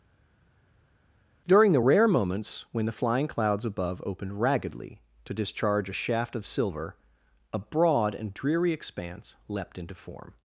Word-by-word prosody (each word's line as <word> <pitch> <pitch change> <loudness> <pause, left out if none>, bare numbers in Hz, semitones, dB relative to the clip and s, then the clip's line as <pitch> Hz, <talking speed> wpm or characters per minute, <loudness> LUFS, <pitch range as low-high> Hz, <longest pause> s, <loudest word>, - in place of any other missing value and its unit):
During 200 +2 +8
the 140 - +5
rare 135 - +6
moments 105 - -1
when 115 -2 -2
the 110 - -5
flying 125 +3 +1
clouds 110 -5 -1
above 90 -4 -4
opened 100 +2 -6
raggedly 125 - -2 0.2
to - - -8
discharge 105 -1 -1
a 95 - -8
shaft 120 +2 -2
of 105 -3 -7
silver - - -3 0.6
a - - 0
broad 115 - +2
and 105 -1 -8
dreary 165 - +1
expanse 90 - -10
leapt 100 -3 -7
into 90 +2 -10
form. 90 - -16
110 Hz, 140 wpm, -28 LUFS, 100-135 Hz, 0.6 s, During